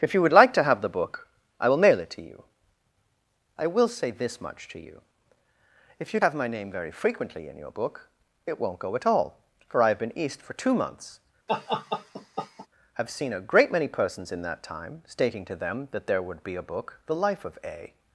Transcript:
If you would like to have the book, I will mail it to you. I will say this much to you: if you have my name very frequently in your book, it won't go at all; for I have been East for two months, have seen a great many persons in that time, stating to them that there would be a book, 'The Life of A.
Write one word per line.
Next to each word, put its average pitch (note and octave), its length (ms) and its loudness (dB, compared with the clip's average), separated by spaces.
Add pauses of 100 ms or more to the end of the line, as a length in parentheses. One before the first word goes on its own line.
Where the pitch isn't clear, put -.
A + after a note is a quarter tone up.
If D3+ 140 -2
you F#3+ 80 6
would D#3 100 4
like B3 200 10
to E3 100 4
have C3 180 4
the G2 160 -2
book, - 300 -4 (320)
I A#2 100 2
will C#3 80 4
mail E3+ 220 6
it E2+ 120 -8
to - 120 -14
you. - 200 -20 (1160)
I D#3 80 -2
will A3 200 2
say F#3+ 220 -4
this A#2 320 -6
much - 280 -12
to - 100 -14
you: - 220 -18 (1000)
if D#3 120 -10
you A3 100 0
have E3 120 4
my C3+ 140 -2
name G#2 240 -6
very F2 200 -6
frequently A2+ 580 -4
in D2 80 -16
your D2 140 -12
book, - 380 -6 (360)
it D#3+ 120 -6
won't F#2+ 220 -4
go G2 160 -4
at B2+ 100 -4
all; F3+ 360 2 (260)
for B2 140 4
I A2 80 8
have G#2 100 2
been A2+ 180 -4
East D3 240 -4
for - 120 -16
two C4 200 0
months, F2+ 460 -4 (1700)
have - 140 -6
seen C3 240 -6
a F#2 80 -6
great F#3+ 300 4
many E3 160 0
persons G2 460 -2
in F2 100 -6
that E2+ 220 -6
time, E2+ 420 -12
stating A2+ 380 -2
to G2 100 -10
them A2+ 380 -6
that G#2 160 -8
there F#2+ 140 0
would F2+ 200 -10
be F#2 140 -8
a F2 140 -10
book, - 360 -10
'The D#3 100 -2
Life G3 280 -2
of - 200 -10
A. E2+ 300 -14 (200)